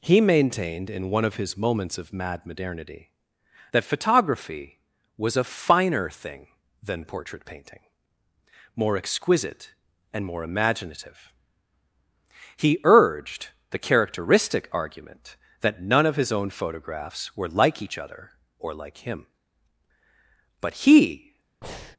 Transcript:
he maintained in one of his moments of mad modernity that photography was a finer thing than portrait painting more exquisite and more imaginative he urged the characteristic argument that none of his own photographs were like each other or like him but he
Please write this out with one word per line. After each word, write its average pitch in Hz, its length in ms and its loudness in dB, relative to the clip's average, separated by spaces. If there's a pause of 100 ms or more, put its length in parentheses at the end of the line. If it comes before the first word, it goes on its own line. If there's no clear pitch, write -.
he 180 180 6
maintained 117 680 2
in 95 220 -6
one 110 120 2
of 110 120 -2
his 98 200 -6
moments 104 440 -2
of 85 120 -12
mad 90 320 -6
modernity 80 680 -10 (600)
that 120 100 4
photography 143 960 0 (380)
was 110 180 -2
a 127 80 2
finer 170 680 0
thing 71 380 -14 (340)
than 90 220 -8
portrait 80 420 -12
painting - 360 -20 (960)
more 107 180 0
exquisite - 800 -2 (380)
and 104 120 -4
more 85 200 -6
imaginative 95 880 -4 (1200)
he 156 300 2
urged 123 640 4 (220)
the 95 80 -8
characteristic 113 920 2
argument - 640 -10 (260)
that 101 220 -2
none 131 240 4
of 151 80 0
his 135 160 -2
own 101 180 -2
photographs 80 840 -10
were 92 140 -6
like 110 340 2
each - 160 -10
other - 400 -18 (180)
or 82 180 -8
like 76 240 -14
him - 280 -10 (1300)
but - 240 -8
he 82 500 6 (640)